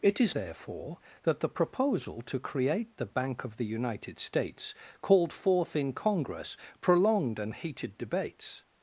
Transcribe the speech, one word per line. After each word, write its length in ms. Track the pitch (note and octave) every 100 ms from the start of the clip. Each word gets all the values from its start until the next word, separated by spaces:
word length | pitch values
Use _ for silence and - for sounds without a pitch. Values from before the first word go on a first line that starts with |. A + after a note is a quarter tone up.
It 180 | G3+ G3
is 160 | A3+
therefore, 640 | A2+ F2+ E2 - E2+ C3 F3 - -
that 180 | - D3
the 80 | D#3
proposal 720 | - E3+ - C#4+ F#3 G#2 F2
to 160 | - B2+
create 580 | - C#3 C3 F#3 A#3 -
the 80 |
Bank 400 | A2+ C3+ C3 C3
of 120 | A#2+ -
the 100 | A2
United 520 | A2+ B2 G#2+ - -
States 540 | - - G2 - - - - -
called 280 | - G3 E3+
forth 460 | - F#3+ F3+ E3 D#3
in 160 | C#3
Congress 640 | B2+ G#3+ G3 B2+ E2 - - - -
prolonged 580 | - F3 G#3 G#3+ C3+ A2
and 140 | G#2
heated 460 | - E3 C3+ A2 -
debates. 640 | A#2 F#3 E3 - - - _ _